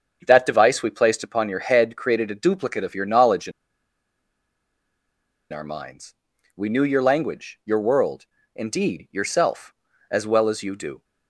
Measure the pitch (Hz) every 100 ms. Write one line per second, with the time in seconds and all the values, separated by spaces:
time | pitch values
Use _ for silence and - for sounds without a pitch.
0 | _ _ - 127 - 110 107 - 110 -
1 | 113 110 - 117 107 92 - 123 117 117
2 | 127 113 107 101 175 196 127 - 92 95
3 | 98 117 123 92 92 - _ _ _ _
4 | _ _ _ _ _ _ _ _ _ _
5 | _ _ _ _ _ 76 76 76 65 -
6 | - _ _ _ _ - 107 120 143 139
7 | 131 147 123 76 - - - 110 107 135
8 | 90 67 _ _ _ - 110 180 196 85
9 | - 95 101 - 156 - - _ _ _
10 | _ 104 107 110 110 - 98 98 76 65
11 | _ _